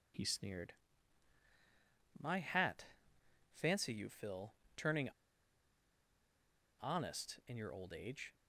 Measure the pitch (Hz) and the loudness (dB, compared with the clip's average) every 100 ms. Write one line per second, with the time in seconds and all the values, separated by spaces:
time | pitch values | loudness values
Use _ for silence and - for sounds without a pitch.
0 | _ - 110 - 101 90 - - _ _ | _ -2 0 0 -2 -4 -6 -12 _ _
1 | _ - - - - - - - - _ | _ -20 -20 -20 -20 -20 -20 -20 -20 _
2 | _ - 147 185 143 185 156 - - - | _ -6 0 0 4 4 4 0 -14 -18
3 | - - - - - - 151 202 - 107 | -20 -20 -20 -20 -20 2 4 4 2 -2
4 | 104 - 107 92 107 - - - 156 156 | -4 -4 -4 -4 -6 -12 -14 0 2 4
5 | 127 - _ _ _ _ _ _ _ _ | 0 -4 _ _ _ _ _ _ _ _
6 | _ _ _ _ _ _ _ _ - 180 | _ _ _ _ _ _ _ _ 0 2
7 | 101 - - - - 120 107 87 90 80 | 2 -2 -6 -10 -6 -4 -4 -4 -6 -6
8 | 98 135 - _ | -6 -6 -10 _